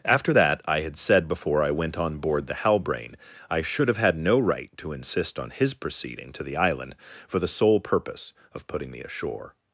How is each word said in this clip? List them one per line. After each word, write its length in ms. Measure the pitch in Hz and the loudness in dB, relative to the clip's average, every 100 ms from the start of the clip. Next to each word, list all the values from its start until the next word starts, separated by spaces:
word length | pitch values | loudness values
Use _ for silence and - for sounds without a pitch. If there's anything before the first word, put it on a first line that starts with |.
After 300 | - 131 - | 4 2 6
that 300 | 131 78 73 - | 6 6 2 0
I 140 | 78 | -2
had 160 | 78 73 | -2 -2
said 320 | - 98 80 | 4 4 4
before 340 | 82 80 76 | -4 0 2
I 100 | 73 | 2
went 260 | 76 82 82 | 0 -2 -2
on 200 | 85 76 | -4 -2
board 280 | 78 73 69 | 0 0 -2
the 80 | |
Halbrane, 640 | 69 110 104 78 64 58 - - - - | -2 2 2 2 -6 -8 -18 -20 -20 -4
I 120 | 82 | -4
should 260 | 80 - 127 | -2 0 0
have 100 | 104 | 4
had 180 | 107 80 | 2 2
no 240 | 82 127 | 2 4
right 300 | 104 65 71 - | 2 -2 -6 -12
to 140 | 80 | -10
insist 460 | 71 - - 80 - | -6 -4 -2 -2 -6
on 120 | 62 | -10
his 240 | - 135 | 0 -2
proceeding 580 | 131 73 - 65 60 64 | 0 -6 -4 -6 -10 -14
to 120 | - | -10
the 120 | 67 73 | -6 0
island 400 | 92 67 65 - - - - | 0 0 -8 -14 -20 -20 -4
for 100 | 92 | -2
the 100 | 87 | 0
sole 320 | - 110 107 | 4 4 4
purpose 520 | - 90 - - - _ _ | 2 -2 0 -8 -10 _ _
of 140 | - - | -18 -10
putting 220 | 76 65 | -8 -8
me 120 | 62 | -12
ashore. 540 | - - 76 55 - _ _ | -12 -8 -8 -8 -14 _ _